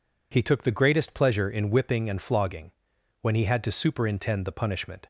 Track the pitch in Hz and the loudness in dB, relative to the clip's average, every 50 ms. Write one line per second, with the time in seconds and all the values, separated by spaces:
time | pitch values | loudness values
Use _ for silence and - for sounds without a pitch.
0 | _ _ _ _ _ _ - 127 110 - 147 - - 131 104 - 135 139 151 156 | _ _ _ _ _ _ 0 0 2 2 0 2 2 -2 2 4 4 4 4 2
1 | 143 - _ - 143 131 110 104 98 101 113 107 104 101 107 131 131 - 123 113 | 0 -2 _ 2 2 2 2 2 -2 -2 -2 -2 -2 2 2 0 2 2 -2 -2
2 | 113 110 98 95 - - 123 107 98 90 - 82 80 90 _ _ _ _ _ _ | 0 -2 -4 -6 -2 -2 0 0 0 -2 -4 -10 -14 -16 _ _ _ _ _ _
3 | _ _ _ _ - 113 110 113 113 98 123 120 - 107 - - - 160 - - | _ _ _ _ -2 0 2 2 2 2 0 0 0 -2 -2 0 0 0 0 0
4 | 117 107 104 95 - 117 107 98 92 95 - - - 107 95 90 - - 92 95 | -2 -2 -2 -2 -2 -2 -2 -2 -4 -6 -4 -2 -2 -2 -2 -4 -6 -10 -14 -16
5 | - | -16